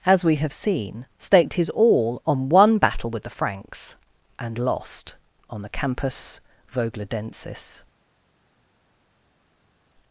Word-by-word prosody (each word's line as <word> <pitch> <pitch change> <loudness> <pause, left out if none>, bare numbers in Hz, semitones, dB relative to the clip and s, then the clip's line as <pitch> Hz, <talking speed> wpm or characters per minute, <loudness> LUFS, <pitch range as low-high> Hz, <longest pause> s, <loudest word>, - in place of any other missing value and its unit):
as 185 -1 +5
we 160 -1 +3
have 150 0 -3
seen, 130 - +1
staked 180 -4 +4
his 170 -3 0
all 120 - +2
on 130 -1 -2
one 205 +6 +6
battle 115 - -1
with 115 -2 -8
the - - -11
Franks, 100 -1 -3 0.4
and 115 -1 -9
lost, 125 +1 0 0.4
on 105 - -11
the 105 - -13
Campus 135 +1 +1 0.3
Vogladensis. 110 -2 -3
130 Hz, 115 wpm, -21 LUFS, 115-170 Hz, 0.4 s, one